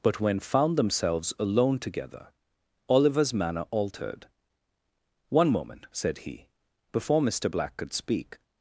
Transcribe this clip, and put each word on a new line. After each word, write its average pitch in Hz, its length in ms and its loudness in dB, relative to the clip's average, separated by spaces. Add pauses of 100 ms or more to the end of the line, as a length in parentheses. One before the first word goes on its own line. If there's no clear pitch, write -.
But 107 160 2
when 101 200 0
found 156 380 2
themselves 87 600 0
alone 120 400 2
together, 65 520 -10 (600)
Oliver's 139 460 4
manner 85 340 -2
altered. 101 580 -4 (1000)
"One 156 220 4
moment," 64 400 -4
said - 280 -4
he, - 280 -14 (460)
before 151 280 2
Mister 110 280 -2
Black 82 300 -4
could - 180 -10
speak. - 420 -6 (240)